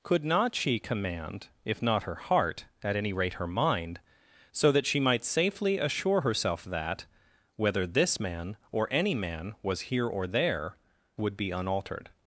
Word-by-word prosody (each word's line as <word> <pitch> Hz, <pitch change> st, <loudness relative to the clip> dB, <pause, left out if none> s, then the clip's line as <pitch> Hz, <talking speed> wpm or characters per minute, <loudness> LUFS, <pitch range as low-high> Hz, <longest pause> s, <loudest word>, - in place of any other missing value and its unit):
Could 175 Hz, -5 st, +2 dB
not 210 Hz, +10 st, +3 dB
she 125 Hz, -6 st, +2 dB
command, 90 Hz, -9 st, -5 dB, 0.2 s
if -, -, -3 dB
not -, -, +2 dB
her -, -, -6 dB
heart, -, -, +1 dB, 0.2 s
at 100 Hz, 0 st, 0 dB
any 105 Hz, -1 st, -1 dB
rate 95 Hz, -1 st, 0 dB
her 85 Hz, -, -5 dB
mind, 85 Hz, -1 st, 0 dB, 0.5 s
so 150 Hz, -, +6 dB
that 140 Hz, 0 st, +3 dB
she 145 Hz, -, +3 dB
might 125 Hz, -4 st, +3 dB
safely 195 Hz, -, +2 dB
assure 190 Hz, +5 st, +2 dB
herself 95 Hz, -, 0 dB
that, 80 Hz, -3 st, -4 dB, 0.5 s
whether 100 Hz, -3 st, +1 dB
this 95 Hz, -, +3 dB
man 90 Hz, +3 st, -6 dB
or 110 Hz, 0 st, 0 dB
any 175 Hz, +9 st, +3 dB
man 90 Hz, -1 st, -5 dB
was 95 Hz, -3 st, -2 dB
here 125 Hz, -2 st, -1 dB
or 95 Hz, -4 st, -3 dB
there, 90 Hz, -, 0 dB, 0.4 s
would 105 Hz, -2 st, -2 dB
be 100 Hz, -3 st, -3 dB
unaltered? 95 Hz, +2 st, -4 dB
105 Hz, 165 wpm, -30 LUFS, 90-145 Hz, 0.5 s, so